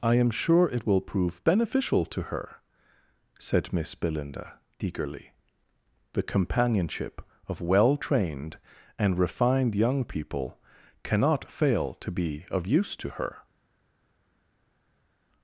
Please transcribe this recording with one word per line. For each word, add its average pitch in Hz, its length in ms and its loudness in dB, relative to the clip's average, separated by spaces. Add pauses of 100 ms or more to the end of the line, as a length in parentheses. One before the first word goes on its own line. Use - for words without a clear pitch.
"I 117 120 4
am 120 160 4
sure 165 360 4
it 117 200 -4
will 98 140 4
prove 90 420 -2
beneficial 214 600 2
to - 180 -6
her," - 380 -8 (760)
said - 340 0
Miss 82 220 -2
Belinda 76 640 -6 (200)
eagerly. 80 520 -6 (840)
"The 104 100 0
companionship 98 960 0 (260)
of 87 140 -6
well 101 360 4
trained 80 600 -2 (400)
and 95 220 2
refined 123 560 2
young 123 280 0
people 73 560 -6 (440)
cannot 131 480 0
fail 98 440 0
to - 160 -6
be 85 380 -2
of 92 160 -2
use 147 320 0
to - 120 -6
her. - 300 -6 (2000)